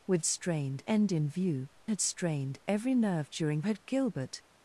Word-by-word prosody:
With 180 -4 +3
strained 140 -8 0
end 210 -2 +4
in 155 -4 +1
view 145 -4 -2 0.2
Had 215 -5 -1
strained 140 -6 0
every 215 +7 +1
nerve 180 - +2
during 155 -2 -1
had 210 +2 -2
Gilbert. 230 - -2
175 Hz, 155 wpm, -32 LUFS, 145-210 Hz, 0.2 s, end